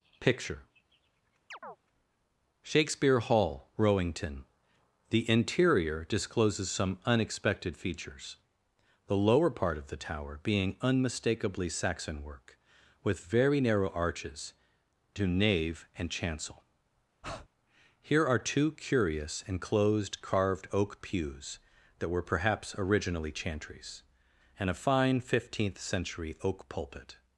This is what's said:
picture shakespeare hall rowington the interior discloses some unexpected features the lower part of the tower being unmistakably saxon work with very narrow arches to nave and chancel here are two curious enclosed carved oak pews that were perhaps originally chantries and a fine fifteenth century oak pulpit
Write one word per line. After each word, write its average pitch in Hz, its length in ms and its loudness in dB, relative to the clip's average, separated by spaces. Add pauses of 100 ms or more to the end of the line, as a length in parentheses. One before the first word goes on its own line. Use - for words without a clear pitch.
(180)
picture 82 440 -2 (2000)
shakespeare 147 580 2
hall 95 580 2
rowington 87 680 2 (640)
the 113 200 2
interior 107 760 2
discloses 101 640 0
some 95 360 -2
unexpected 107 720 0
features - 600 -10 (680)
the 104 100 0
lower 120 360 6
part 85 260 -2
of 71 100 -12
the - 80 -8
tower 73 460 -8
being 98 380 0
unmistakably 117 880 0
saxon 82 560 -4
work - 340 -16 (460)
with - 220 -2
very 139 340 2
narrow 107 300 2
arches 85 640 -4 (600)
to 101 140 0
nave 90 580 2 (100)
and 85 140 -4
chancel - 540 -6 (1400)
here 151 280 2
are 120 120 4
two 151 340 0
curious 80 760 0
enclosed 104 720 0
carved 95 500 0
oak 101 300 0
pews 71 560 -6 (400)
that 87 120 -6
were 87 140 -2
perhaps 98 540 0
originally 92 540 0
chantries - 720 -10 (560)
and 95 100 0
a 87 100 -4
fine 131 420 2
fifteenth - 580 -2
century 82 640 -6
oak - 260 -4
pulpit - 480 -10 (200)